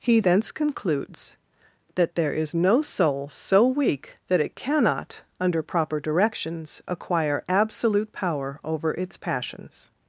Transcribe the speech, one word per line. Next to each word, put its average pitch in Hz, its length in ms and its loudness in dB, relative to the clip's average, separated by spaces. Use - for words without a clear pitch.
He 226 160 4
thence 202 360 2
concludes, - 800 -4
that 175 200 2
there 151 180 0
is 156 220 -2
no 185 260 4
soul 143 520 0
so 208 340 4
weak, 254 500 0
that 180 100 2
it 147 160 -2
cannot, 196 680 0
under 170 200 2
proper 156 380 -2
directions, 165 880 -2
acquire 160 600 -2
absolute 214 640 0
power 143 540 -4
over 160 300 -2
its 180 220 -6
passions. - 760 -6